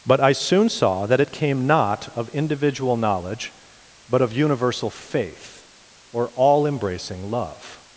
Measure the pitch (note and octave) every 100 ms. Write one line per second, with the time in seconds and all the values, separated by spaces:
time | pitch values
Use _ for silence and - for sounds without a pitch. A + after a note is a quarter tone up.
0 | - C3+ C3+ C#3+ - F#3 A3 - G#2+ F#2
1 | G#2 B2+ D3 - D3+ C3+ C3 D#3 G#2 A2
2 | - - A#2 C#3 D3+ C#3+ D3 C3+ C3 A#2
3 | A2 F#2+ F2 A2+ - - - - - -
4 | - B2+ B2 A#2 D3+ C3 B2 - A2 -
5 | - D3 F#2 - - - - - - -
6 | - A#2+ A#2+ - C3+ D3 D3 C#3 G2+ F2+
7 | - F#2 G2 A#2 F2 C#2+ - - -